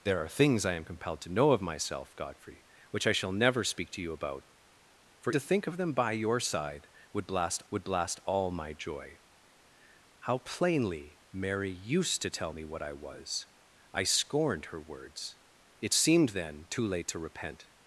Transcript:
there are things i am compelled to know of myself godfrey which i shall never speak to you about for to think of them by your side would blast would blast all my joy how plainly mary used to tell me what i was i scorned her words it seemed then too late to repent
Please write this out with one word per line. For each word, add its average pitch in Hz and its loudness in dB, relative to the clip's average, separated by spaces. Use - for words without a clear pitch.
there 92 2
are 82 -4
things 131 4
i 90 2
am 82 -4
compelled 85 -8
to 85 -10
know 127 6
of 110 4
myself 78 -6
godfrey - -12
which - -2
i 110 6
shall 98 0
never 120 4
speak - -4
to - -8
you 82 -4
about 71 -6
for - -2
to 147 2
think 190 0
of 170 -6
them 175 0
by 120 2
your 110 2
side 73 -4
would 101 -2
blast 87 0
would 101 -2
blast 87 -2
all 95 2
my 78 -4
joy 73 -10
how 127 0
plainly 110 0
mary 98 -2
used 113 0
to 95 -2
tell 82 -4
me 80 -10
what 78 -8
i 76 -6
was 71 -10
i 95 0
scorned 131 2
her 80 -10
words 67 -12
it 107 0
seemed 160 6
then 80 -6
too 117 0
late 90 0
to 90 -6
repent 80 -8